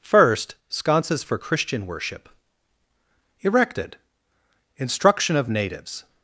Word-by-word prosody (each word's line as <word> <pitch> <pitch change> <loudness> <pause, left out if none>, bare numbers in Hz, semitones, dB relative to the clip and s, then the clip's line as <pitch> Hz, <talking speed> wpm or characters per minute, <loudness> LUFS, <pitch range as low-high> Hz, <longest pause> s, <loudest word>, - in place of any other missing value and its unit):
FIRST - - +5
Sconces 160 0 0
FOR - - -3
CHRISTIAN 135 - -3
WORSHIP 85 -3 -8 1.1
ERECTED. 240 +5 +1 0.8
INSTRUCTION 170 +6 +3
OF 135 -5 0
NATIVES. 105 -4 -5
150 Hz, 85 wpm, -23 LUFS, 115-170 Hz, 1.1 s, FIRST